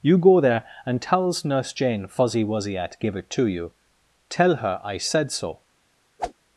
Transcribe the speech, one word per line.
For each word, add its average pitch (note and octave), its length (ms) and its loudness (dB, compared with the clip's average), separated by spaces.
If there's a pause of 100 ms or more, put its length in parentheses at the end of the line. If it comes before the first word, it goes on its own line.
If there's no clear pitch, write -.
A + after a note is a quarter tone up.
You E3 160 6
go F3+ 240 8
there A#2+ 220 2 (220)
and B2 160 -2
tells F3+ 440 -2
Nurse C3+ 280 -4
Jane A2 360 -2
Fuzzy A#2 360 0
Wuzzy G2+ 340 -4
at F2 220 -8
give G#2 160 -4
it F#2 160 -10
to B2+ 160 0
you. E2+ 240 -4 (580)
Tell F3 280 2
her G2+ 260 -4
I G2+ 140 -8
said D3+ 340 -2
so. - 280 -8 (960)